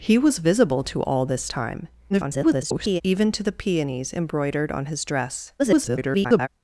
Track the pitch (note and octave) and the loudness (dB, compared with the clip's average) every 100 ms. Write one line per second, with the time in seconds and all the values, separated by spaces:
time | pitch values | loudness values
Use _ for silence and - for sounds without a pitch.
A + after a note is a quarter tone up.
0 | - A3+ D4 B3+ D#3+ G#3+ G3 C3+ C3+ B2+ | 4 4 4 4 2 4 4 2 -2 -4
1 | - C3 C3 C3 - - A2+ - - _ | -2 0 0 -2 -4 -6 -6 -8 -14 _
2 | _ G3+ C#3+ C3+ D#4+ C3+ - G3+ G#3+ F3+ | _ -2 0 0 2 2 -2 -4 -2 0
3 | F#3+ F#3 G#3+ - G#3 - - E3+ C#3+ B2+ | 0 2 2 2 -4 -4 -2 0 -2 -4
4 | C3 - D#3+ D3+ C#3+ D3 D3+ - C#3+ D3+ | -6 -4 -4 -2 -2 -2 -2 -4 -6 -8
5 | - C#3+ B2 - - - C4+ G3+ - B2 | -4 -4 -4 -8 -14 -4 2 2 2 -4
6 | C3 D#3+ G3+ G#3+ - _ | 0 0 4 2 2 _